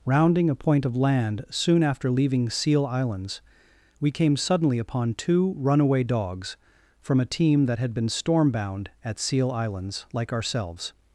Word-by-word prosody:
Rounding 165 +5 +4
a 145 - 0
point 145 +1 +2
of 130 -3 -2
land 125 -5 0
soon 170 -1 +3
after 140 -3 -1
leaving 130 -2 +1
Seal 145 +4 +1
Islands, 110 -8 -4 0.6
we 145 - +1
came 145 +1 +2
suddenly 150 -3 +1
upon 115 0 -3
two 180 - +1
runaway 140 -1 +3
dogs 100 -7 -4 0.5
from 130 -2 +2
a 125 - 0
team 145 0 +3
that 120 -2 -2
had 125 -2 -4
been 115 -2 -1
stormbound 110 - 0
at 110 -2 -7
Seal 130 -2 0
Islands 100 -5 -6
like 115 0 -5
ourselves. 90 -6 -4
130 Hz, 155 wpm, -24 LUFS, 115-145 Hz, 0.6 s, Rounding